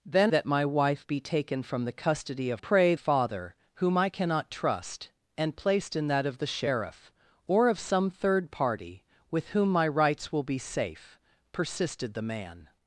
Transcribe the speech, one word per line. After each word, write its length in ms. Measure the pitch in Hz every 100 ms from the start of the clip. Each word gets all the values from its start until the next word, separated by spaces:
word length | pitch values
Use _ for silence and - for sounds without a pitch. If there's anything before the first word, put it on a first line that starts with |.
"Then 260 | 175 180 208
that 180 | 156
my 220 | - 143 143
wife 420 | 147 143 143 -
be 140 | 143
taken 420 | - 160 143 131
from 220 | 123 123
the 80 | 120
custody 560 | - 170 151 - 135 127
of 140 | 117
pray 380 | - 202 175
father, 640 | 170 - 143 120 101 87 - _ -
whom 220 | 180 180
I 120 | 190
cannot 420 | - 175 160 -
trust, 580 | - 151 95 - - - _ _ -
and 180 | 160 156
placed 400 | 202 202 - 160
in 120 | 151
that 180 | 139 139
of 140 | 127
the 60 | 143
sheriff, 680 | - - 123 92 - - _ _ _ -
or 240 | 196 240
of 100 | 196
some 300 | - 190 190
third 420 | - 196 190 175
party, 540 | - 131 110 87 92 _ _ _
with 180 | 165 -
whom 220 | 208 196
my 160 | 180 160
rights 440 | 147 151 151 -
will 100 | 156
be 140 | 139 131
safe," 600 | - - 101 80 - - _ _ _
persisted 600 | - 143 - 175 - 120
the 80 | 107
man. 460 | 110 110 92 85 78 _